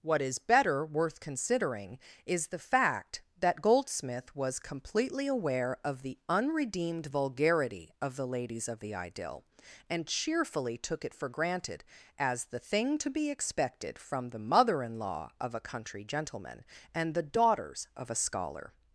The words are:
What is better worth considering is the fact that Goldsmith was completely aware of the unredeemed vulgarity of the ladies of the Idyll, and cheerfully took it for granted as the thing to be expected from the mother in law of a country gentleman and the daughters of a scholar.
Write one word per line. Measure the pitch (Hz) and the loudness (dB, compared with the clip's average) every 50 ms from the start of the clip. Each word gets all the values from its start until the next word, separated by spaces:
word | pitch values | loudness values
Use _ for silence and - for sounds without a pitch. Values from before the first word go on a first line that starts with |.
What | - 156 160 147 | 4 4 4 4
is | 139 131 127 - | 4 0 -2 -4
better | _ - 233 262 269 190 143 135 156 | _ 6 6 8 8 6 2 2 0
worth | 156 151 151 165 160 - - | 0 2 2 2 2 0 -6
considering | - 156 139 - - - 233 254 214 143 120 104 101 90 92 - - - - - _ | -8 -8 -6 -4 0 0 2 2 2 0 0 -2 -6 -10 -12 -14 -16 -20 -20 -14 _
is | - 180 175 156 | 0 0 0 0
the | - - | -4 -6
fact | 160 - - - 254 254 165 127 101 - _ - - _ _ _ | -10 -2 2 4 4 4 4 2 0 -6 _ -14 -14 _ _ _
that | - - 175 - - | 2 2 2 2 4
Goldsmith | - 208 233 269 262 - - - - 127 123 123 - - - | 6 6 6 6 4 0 -6 -6 -4 -4 -6 -6 -8 -8 -4
was | 139 135 131 127 - | -2 -2 -2 -2 -4
completely | - - 147 135 - - - 208 254 262 - 269 277 | -8 -8 -8 -8 -10 -2 0 0 0 0 -2 -2 -2
aware | 277 269 240 180 147 127 127 123 127 127 - - | 0 0 0 0 0 2 2 0 0 -2 -2 -4
of | 147 139 127 | -4 -4 -4
the | 139 135 - _ _ | -8 -10 -10 _ _
unredeemed | - 170 196 247 294 320 311 294 220 202 185 170 170 170 165 151 | 0 2 2 2 2 0 0 -2 -2 -2 -2 -2 -2 -2 -4 -6
vulgarity | 143 135 143 139 135 127 120 147 160 170 160 139 117 101 90 82 78 _ _ | -2 0 0 0 0 2 4 4 6 6 4 2 0 -2 -10 -14 -18 _ _
of | 139 139 127 | -4 -4 -2
the | 135 135 | -4 -4
ladies | 123 127 123 123 117 117 113 - | -2 -2 -2 -2 -4 -4 -6 -4
of | 117 117 107 | -6 -6 -6
the | 107 107 104 | -6 -6 -6
Idyll, | 92 90 90 - - 87 71 65 69 _ _ _ - - - - - - _ | -6 -6 -6 -8 -8 -8 -6 -8 -10 _ _ _ -20 -20 -20 -20 -20 -6 _
and | 170 170 160 | -4 -4 -2
cheerfully | - - - - 311 320 339 302 - - 156 127 120 117 | -2 -4 -2 -2 0 0 0 0 0 -2 -2 -2 -2 -4
took | 120 - - 160 160 - | -4 -4 -4 -4 -4 -4
it | 120 - | -8 -6
for | - 151 131 | -6 -8 -6
granted | 123 151 160 175 180 180 - - 92 76 - - - - - - _ | -2 0 0 0 0 -2 -4 -8 -10 -10 -12 -20 -20 -20 -20 -20 _
as | - 143 131 127 120 - | 0 0 2 2 0 -4
the | _ - 120 | _ -8 -8
thing | - - - 208 233 269 302 302 | -4 0 0 2 2 2 0 0
to | - 302 | 0 -2
be | 269 311 302 294 | -2 0 -2 -2
expected | 285 - - - - - 143 123 - _ - 76 - | -2 -2 -4 -2 0 0 0 0 -2 _ -8 -8 -8
from | - - - 143 131 123 123 | -10 -8 -4 -4 -4 -4 -4
the | 120 110 | -8 -8
mother | 107 113 160 214 254 226 180 143 123 | -2 6 6 8 8 8 4 0 -2
in | 113 113 113 | -4 -4 -4
law | 107 98 85 76 80 - _ _ | -4 -4 -4 -4 -6 -10 _ _
of | 127 123 117 | -6 -4 -4
a | 113 | -6
country | - - - 117 110 - - 101 104 | -8 -6 -8 -8 -8 -8 -10 -10 -8
gentleman | 104 - 151 156 - - 104 90 64 60 55 - - - - - - - | -4 -4 -4 -4 -4 -8 -10 -10 -10 -14 -14 -16 -20 -20 -20 -20 -8 -4
and | 170 165 165 156 | -2 -2 0 0
the | 175 160 | -2 -2
daughters | 143 - 226 233 233 214 - 82 73 - - - _ _ | 0 4 6 6 6 6 4 0 -8 -10 -10 -12 _ _
of | - 127 - | -12 -8 -4
a | - | -2
scholar. | - - - - 98 90 76 71 - - - _ _ _ _ | -2 -2 0 -2 -2 -4 -4 -6 -10 -12 -14 _ _ _ _